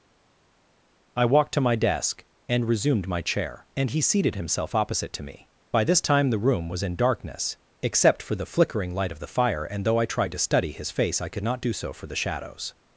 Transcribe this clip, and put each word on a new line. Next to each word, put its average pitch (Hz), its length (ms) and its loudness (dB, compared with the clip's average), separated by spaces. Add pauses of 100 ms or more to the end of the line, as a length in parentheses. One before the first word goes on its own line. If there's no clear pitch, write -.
(1120)
I 123 120 4
walked 139 300 4
to 143 60 4
my 120 140 4
desk 101 480 0 (240)
and 120 220 0
resumed 110 360 2
my 87 160 -2
chair, 73 540 -4
and 135 140 0
he 143 100 -2
seated 165 360 0
himself 87 400 -4
opposite - 380 -2
to 78 100 -8
me. - 260 -16 (220)
By 113 120 2
this 170 160 4
time 143 300 2
the 113 80 2
room 101 300 2
was 87 160 -4
in 87 100 -2
darkness, 117 640 -2 (260)
except - 400 4
for - 140 -2
the 90 100 -4
flickering 98 480 0
light 92 180 0
of 78 60 -10
the 76 80 -8
fire, 101 380 0
and 101 200 -6
though 113 140 2
I 117 80 2
tried 101 260 -2
to 85 60 -8
study 92 320 0
his - 220 -10
face 95 280 0
I 87 80 -4
could 95 160 -6
not 117 200 -2
do 120 100 0
so 73 220 -6
for - 140 -12
the 78 80 -8
shadows. - 580 -6 (220)